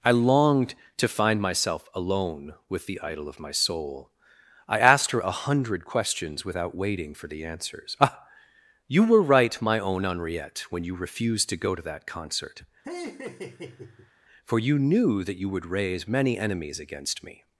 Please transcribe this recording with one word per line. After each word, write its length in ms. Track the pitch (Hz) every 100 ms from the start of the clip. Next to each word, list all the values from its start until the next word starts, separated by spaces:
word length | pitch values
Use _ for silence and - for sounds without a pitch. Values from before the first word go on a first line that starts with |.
I 80 | 120
longed 600 | 120 120 139 147 139 123 - - -
to 100 | 123
find 320 | - 110 107
myself 480 | 95 87 98 80 -
alone 600 | 95 90 98 90 76 71 - _
with 200 | 92 -
the 120 | 92
idol 280 | 82 76 73
of 100 | 73
my 120 | 73
soul. 580 | 71 - 82 73 67 - _ _ _ _ _ -
I 120 | 110
asked 340 | 123 139 -
her 80 | 120
a 140 | 92
hundred 540 | 90 - 143 120 92
questions 600 | - 120 104 - 80 76
without 300 | 92 87 87
waiting 400 | 87 98 95 76
for 160 | 73 82
the 160 | 78
answers. 500 | 82 82 - - - -
"Ah! 240 | 143 - - - _ _ _ _ _
you 160 | 151
were 180 | 226 220
right, 360 | 156 135 120 -
my 180 | 110 110
own 240 | 98 92
Henriette, 600 | 95 87 85 82 73 - -
when 140 | 90
you 140 | 85 90
refused 520 | 90 - 117 107 -
to 120 | 90
go 140 | 98 92
to 60 |
that 240 | 80 73 -
concert, 560 | 90 76 - - - - _ - 349 311 - 262 - 185 - 151 - - - - _ _ _
for 140 | - 113
you 200 | 120 147
knew 460 | 139 208 214 101
that 140 | 92 90
you 100 | 98
would 160 | 95
raise 420 | 85 95 98 90 98
many 300 | 127 135 117
enemies 420 | 107 92 76 76
against 440 | 73 73 71 -
me. 220 | - 80 _